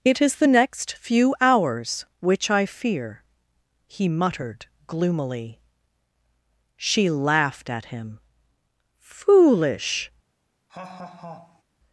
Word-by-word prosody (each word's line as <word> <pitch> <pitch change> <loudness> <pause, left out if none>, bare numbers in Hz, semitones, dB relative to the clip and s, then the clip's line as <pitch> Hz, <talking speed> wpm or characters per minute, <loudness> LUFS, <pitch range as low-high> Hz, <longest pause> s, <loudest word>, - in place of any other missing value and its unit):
"It 260 0 +3
is 285 -2 +2
the 305 - +3
next 260 -1 +2
few 245 +3 +1
hours 135 - +1 0.2
which 185 +4 0
I 200 -1 +2
fear," 130 - -7 0.6
he 195 - -5
muttered 160 - -5 0.2
gloomily. 140 -10 -5 1.2
She 200 -6 0
laughed 145 -2 -1
at 115 -3 -8
him. 110 -2 -14 0.8
"Foolish! 290 - +2
170 Hz, 85 wpm, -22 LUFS, -, 1.2 s, It